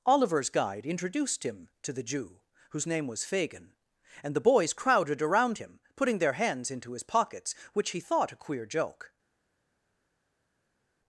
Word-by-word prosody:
Oliver's 250 - +5
guide 105 +7 -1
introduced 185 - -1
him 245 - -7
to 145 - -4
the 130 - -5
Jew, 125 -9 -6 0.3
whose 150 +1 -3
name 160 -2 -1
was 115 -5 -3
Fagin, 145 - -3 0.5
and 145 0 -5
the 150 - +2
boys 160 - +6
crowded 150 - +3
around 220 +8 +4
him, - - -15 0.2
putting 250 -6 +2
their 170 - +3
hands 140 - -1
into 125 -2 -9
his 120 - -7
pockets, 230 -1 0 0.2
which 205 0 0
he 175 - -4
thought 320 - +1
a - - -17
queer 130 -7 -7
joke. 105 - -4
155 Hz, 155 wpm, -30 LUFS, -, 0.5 s, boys